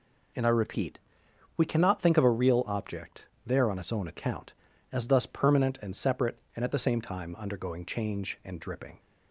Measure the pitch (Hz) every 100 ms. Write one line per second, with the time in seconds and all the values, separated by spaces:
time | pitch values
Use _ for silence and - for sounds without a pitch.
0 | _ _ _ - 117 117 107 - 82 -
1 | _ _ _ _ _ - 160 - 180 -
2 | 170 160 127 117 127 123 127 101 - 85
3 | 82 - - _ - 135 120 92 87 113
4 | 85 - 131 95 - _ _ _ _ 127
5 | 120 135 - - 143 143 131 127 101 92
6 | 135 127 120 - _ - 123 143 135 117
7 | - 92 85 87 104 98 92 85 87 -
8 | 107 101 95 - 95 90 - 85 71 -
9 | _ _ _